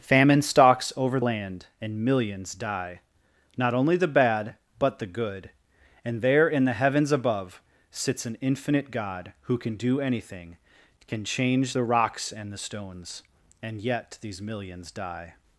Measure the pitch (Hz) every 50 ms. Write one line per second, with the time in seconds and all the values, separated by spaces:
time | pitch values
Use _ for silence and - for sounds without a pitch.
0 | - - 135 131 139 143 143 143 143 - - 147 135 127 127 - - - - 139
1 | 131 127 127 135 123 120 113 107 101 95 95 90 - _ _ _ 113 110 107 107
2 | 110 127 135 131 117 104 101 95 92 - - 95 117 107 104 95 90 87 90 -
3 | _ _ _ _ _ _ _ _ _ _ _ - 127 123 120 127 135 156 175 180
4 | 180 160 139 143 127 117 110 107 107 110 101 _ _ _ _ - 143 135 - -
5 | 113 95 87 117 117 104 95 95 90 - _ _ _ _ _ _ _ _ _ _
6 | _ 120 117 110 107 127 135 151 160 156 151 139 131 131 120 101 131 139 131 147
7 | 151 139 147 135 117 127 110 98 95 90 - - _ _ _ _ _ _ - -
8 | - 139 123 - - 123 113 - 135 131 139 135 - - 147 139 139 - 117 120
9 | 107 98 92 90 90 98 - _ _ - 123 120 - 120 110 101 117 123 127 139
10 | 139 131 123 110 - - 98 90 85 85 85 _ _ _ _ _ _ _ _ _
11 | _ - 120 107 104 - - - 131 127 127 131 135 123 - 131 120 113 120 120
12 | 113 104 - - - - - 110 104 101 101 98 - - - 104 101 95 92 90
13 | 87 - - - _ _ _ _ _ _ _ _ - 113 110 104 101 123 123 113
14 | - _ - - - 107 95 87 104 107 113 104 98 92 90 90 87 76 _ 107
15 | 98 90 85 85 85 85 - _ _ _ _